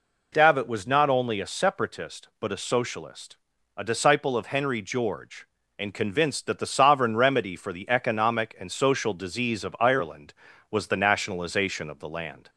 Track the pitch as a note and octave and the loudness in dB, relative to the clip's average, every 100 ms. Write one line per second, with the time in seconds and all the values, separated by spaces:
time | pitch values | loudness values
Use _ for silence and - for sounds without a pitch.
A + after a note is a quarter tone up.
0 | _ _ _ D3+ D#3 C#3 A2+ A2 F#2+ C#3+ | _ _ _ 6 6 6 0 -4 2 2
1 | D3 B2+ B2 G#2 F2+ - F#3 - A2 - | 4 2 0 -4 -6 0 0 0 -6 -6
2 | D#2+ - _ _ G#2+ F#2+ - B2 A#2+ F2+ | -12 -14 _ _ -6 -6 -2 -2 -2 -8
3 | D2+ - - - _ _ _ - G#2 A2+ | -14 -18 -20 -20 _ _ _ -10 -6 2
4 | D3 D3 C#3+ A#2+ - C#3 C#3+ A#2 F#2+ B2+ | 4 4 0 -4 -2 -4 -2 -4 -4 -2
5 | A2+ D2 A#1 - - _ _ - G2+ - | -2 -4 -12 -20 -20 _ _ -12 -10 -4
6 | G#2+ F#2+ D#3 - - G#2 - - C3+ C#3 | -2 0 0 -2 -6 -4 -4 4 6 6
7 | A#2+ A2 C3 C3 G2 F2 G#2 F2 - B2 | 2 4 4 2 -2 -8 -8 -10 -2 0
8 | B2+ A2 A2+ A2+ A2 - F2+ - C3+ C3 | 0 0 0 0 -4 -10 -12 0 0 2
9 | A2+ F2+ F#2 G#2 A#2+ G#2+ F#2+ - A#2+ C3 | -2 -4 -8 -4 -4 -2 -6 0 2 2
10 | D#2+ D2 D2 _ - - _ G#2+ - G2+ | -2 -10 -20 _ -20 -20 _ -4 -2 2
11 | G2+ G2+ - F2+ E2+ G#2 F#2+ - D#2 C#2+ | 4 4 2 -6 -2 -2 -2 -4 -10 -10
12 | D#2 E2 D#2+ C#2 - | -10 -8 -8 -12 -20